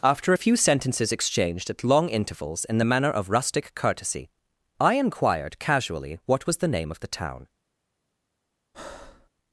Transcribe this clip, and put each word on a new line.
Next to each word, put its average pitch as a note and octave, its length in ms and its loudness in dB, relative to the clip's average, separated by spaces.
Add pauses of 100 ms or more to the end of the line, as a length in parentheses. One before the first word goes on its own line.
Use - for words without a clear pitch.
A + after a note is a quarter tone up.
After C#3+ 300 4
a F#3 60 6
few A3+ 180 4
sentences C3 580 2
exchanged F2+ 600 -2
at - 120 -6
long C#3+ 260 4
intervals E2+ 560 -4
in A2+ 120 0
the A2+ 80 4
manner C3 260 2
of F#2+ 200 -2
rustic B2+ 440 -2
courtesy, - 540 -4 (500)
I F3+ 180 4
inquired G2 640 0
casually E2 680 -2
what C3 200 2
was E3 120 -2
the D#3+ 160 0
name D#2+ 180 -2
of - 80 -10
the - 80 -12
town. C2 400 -8 (2000)